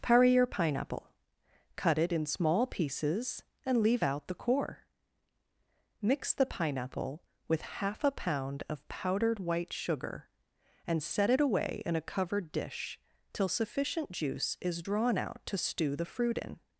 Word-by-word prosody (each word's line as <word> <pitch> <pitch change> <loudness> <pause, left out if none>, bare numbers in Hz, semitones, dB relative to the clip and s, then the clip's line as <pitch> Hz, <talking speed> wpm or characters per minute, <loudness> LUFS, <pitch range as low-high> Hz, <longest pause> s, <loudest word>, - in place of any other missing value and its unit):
Pare 240 +1 +8
your 250 0 +8
pineapple; 165 - -2 0.6
cut 160 -2 +3
it 165 +3 +2
in 160 -2 +1
small 165 +7 +3
pieces, 170 - -1 0.2
and 255 -3 +3
leave 225 +3 +4
out 140 +4 0
the 185 - -3
core. 250 +7 -1 1.1
Mix 260 +7 +2
the 270 - +3
pineapple 140 - -3 0.3
with 160 -1 +2
half 205 +7 -4
a 285 - +7
pound 140 - -3
of 150 -2 -6
powdered 205 +4 0
white 170 -1 -1
sugar, - - -3 0.6
and 165 -3 +1
set 200 +7 +2
it 260 +3 +5
away 260 -10 +2
in 170 -1 0
a - - +1
covered 185 0 -2
dish - - -4 0.3
till 195 -2 +1
sufficient 280 - -1
juice 155 -6 -1
is 170 -2 -2
drawn 210 +4 +1
out - - -4
to 195 - -2
stew 150 -4 0
the 170 - -2
fruit 240 +4 -1
in. - - -7
185 Hz, 155 wpm, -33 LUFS, 160-235 Hz, 1.1 s, Pare